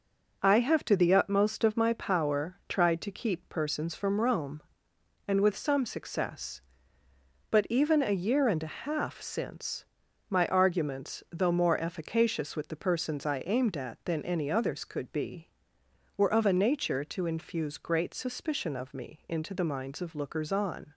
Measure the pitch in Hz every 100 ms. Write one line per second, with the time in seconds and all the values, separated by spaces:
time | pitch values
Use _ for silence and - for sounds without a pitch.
0 | _ _ _ _ 196 214 240 311 - 190
1 | 170 190 - 202 208 - 220 214 226 226
2 | - 180 147 143 160 - _ - 175 170
3 | - - 226 180 _ - 151 - 165 -
4 | 196 202 240 196 139 151 _ _ _ _
5 | _ _ - 196 208 202 - 285 254 165
6 | - - 127 151 - - _ _ _ _
7 | _ _ _ _ _ 214 208 240 294 311
8 | 269 196 190 285 269 160 156 - 285 302
9 | 135 - - - 120 - - - _ _
10 | _ _ _ 185 175 185 185 170 151 135
11 | - - - 165 180 175 175 160 165 -
12 | - 226 233 - 143 - - 156 190 170
13 | - 147 151 139 - 233 247 160 127 -
14 | - 160 147 175 143 190 214 139 - 151
15 | 131 151 113 160 - _ _ _ _ _
16 | _ - 202 226 214 180 208 302 - 135
17 | 151 - 175 165 - 165 151 - - 165
18 | 175 - 254 - - 285 165 131 131 135
19 | - - - 165 160 175 165 135 135 139
20 | 170 147 143 160 156 196 196 - 143